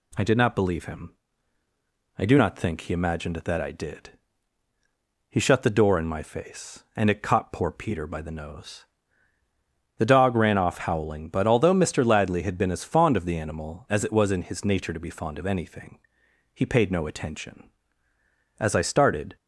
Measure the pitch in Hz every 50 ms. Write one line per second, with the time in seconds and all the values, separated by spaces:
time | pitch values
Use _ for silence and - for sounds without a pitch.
0 | _ _ - - 101 101 110 120 123 117 - - 95 90 87 82 - - 78 82
1 | 85 82 _ _ _ _ _ _ _ _ _ _ _ _ _ _ _ _ _ _
2 | _ _ _ - 90 104 135 147 113 92 - - - 92 80 - - - 90 85
3 | 90 87 85 80 - 87 82 82 - - 87 82 73 71 80 - 85 76 - -
4 | _ - _ _ _ _ _ _ _ _ _ _ _ _ _ _ _ _ _ _
5 | _ _ _ _ _ _ _ 123 - - 139 - - 123 104 117 107 101 95 82
6 | 80 80 78 78 78 - - 95 - - - - - - - - _ _ _ -
7 | 110 104 101 - - - 123 110 - _ - - 90 82 - - - 107 104 80
8 | 76 78 85 80 80 82 80 80 73 73 76 78 - - - - - _ _ _
9 | _ _ _ _ _ _ _ _ _ _ _ _ _ _ _ _ _ _ _ _
10 | 113 113 131 135 131 127 120 113 110 107 104 98 90 87 - - - - 85 80
11 | 78 78 76 76 78 85 - 95 98 110 117 123 156 175 190 190 170 - - -
12 | 127 117 110 104 98 92 90 87 80 101 92 90 104 92 87 - - - - 131
13 | 135 131 123 95 85 90 85 80 78 78 78 78 78 80 - 90 - _ 104 107
14 | 117 - 107 107 104 98 98 90 87 - 90 - - 101 98 92 - - 82 80
15 | 80 82 - - 87 78 73 - 82 95 98 92 78 - - - - - - _
16 | _ _ _ _ _ _ _ _ _ _ _ - 131 - - 123 104 92 95 85
17 | 76 76 - - - 78 78 - - - - - - _ _ _ _ _ _ _
18 | _ _ _ _ _ _ _ _ _ _ _ _ - 104 - 92 85 - - 151
19 | 143 123 - 76 71 - - _ _